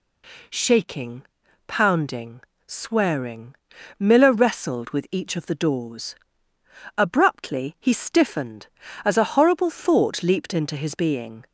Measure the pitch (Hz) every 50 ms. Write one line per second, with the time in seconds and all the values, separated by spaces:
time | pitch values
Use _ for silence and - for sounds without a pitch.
0 | _ _ _ _ _ - - - - _ - - - - 240 226 175 - - 151
1 | 123 120 120 131 - _ _ _ _ _ _ _ _ - - - 220 202 180 165
2 | 147 135 139 120 117 117 117 127 _ _ _ _ _ - - - - - 226 220
3 | 202 180 156 135 127 120 113 113 113 123 - _ _ _ - - - - - _
4 | 202 202 233 247 277 269 247 202 247 220 - - - 160 127 120 120 - - 143
5 | - - - 185 170 - - 175 - - 170 - 175 160 139 127 120 113 117 110
6 | - - - _ _ _ _ _ _ _ _ _ _ _ _ - - - _ -
7 | 208 175 - 262 359 - - - - - 147 131 131 143 - _ _ 254 240 -
8 | - - - 339 311 - - 156 135 117 110 104 - _ _ _ - - - -
9 | - 208 185 220 208 - - 269 302 339 359 - 370 339 - - - - 233 185
10 | 143 110 - - - 175 190 180 - - 202 170 151 - 156 139 151 156 - -
11 | 175 160 147 123 117 113 113 113 117 _